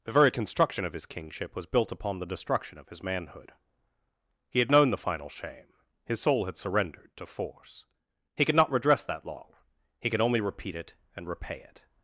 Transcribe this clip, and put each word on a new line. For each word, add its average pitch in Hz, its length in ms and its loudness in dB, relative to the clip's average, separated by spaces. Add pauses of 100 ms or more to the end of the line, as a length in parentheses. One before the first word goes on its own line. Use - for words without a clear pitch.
The - 80 -8
very 139 200 6
construction - 520 -2
of 85 100 -4
his 80 120 -8
kingship - 500 -10
was 90 100 -8
built 117 260 0
upon 98 280 -4
the 90 60 -6
destruction 90 520 -4
of 71 120 -20
his 85 140 -14
manhood. 92 480 -6 (1000)
He 123 100 2
had 123 120 2
known 147 180 8
the 101 80 2
final 73 320 -4
shame; - 380 -12 (380)
his 117 160 -2
soul 127 240 2
had 92 120 -6
surrendered 95 600 -4
to 90 80 -12
force. - 600 -10 (500)
He 143 100 2
could 151 100 2
not 156 160 6
redress 135 320 4
that 80 220 -6
long; 76 260 -12 (480)
he 113 100 -4
could 107 120 2
only 120 180 4
repeat 101 340 -4
it 82 200 -10 (220)
and 87 120 -10
repay 85 320 -8
it. - 240 -20 (200)